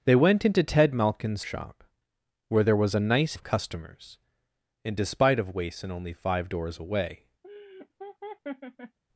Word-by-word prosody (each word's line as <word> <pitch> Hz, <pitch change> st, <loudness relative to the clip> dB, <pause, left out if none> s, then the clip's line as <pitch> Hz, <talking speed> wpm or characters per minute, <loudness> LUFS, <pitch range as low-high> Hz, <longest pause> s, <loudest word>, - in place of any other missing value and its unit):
They 125 Hz, -, +7 dB
went 190 Hz, -, +5 dB
into 200 Hz, -5 st, +4 dB
Ted 150 Hz, -2 st, +4 dB
Malkin's 105 Hz, -2 st, -1 dB
shop, -, -, -10 dB, 0.6 s
where 110 Hz, -1 st, +3 dB
there 110 Hz, -1 st, +4 dB
was 105 Hz, 0 st, +1 dB
a -, -, +2 dB
nice 120 Hz, +9 st, +1 dB
of -, -, -11 dB
customers, 80 Hz, -2 st, -7 dB, 0.7 s
in 110 Hz, -1 st, -5 dB
despite 125 Hz, +5 st, +2 dB
of 95 Hz, -4 st, -6 dB
Wason 90 Hz, +1 st, -7 dB
only 90 Hz, -1 st, -9 dB
five 90 Hz, +1 st, -4 dB
doors 85 Hz, -3 st, -7 dB
away. 90 Hz, +1 st, -6 dB
105 Hz, 140 wpm, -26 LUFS, 90-125 Hz, 0.7 s, They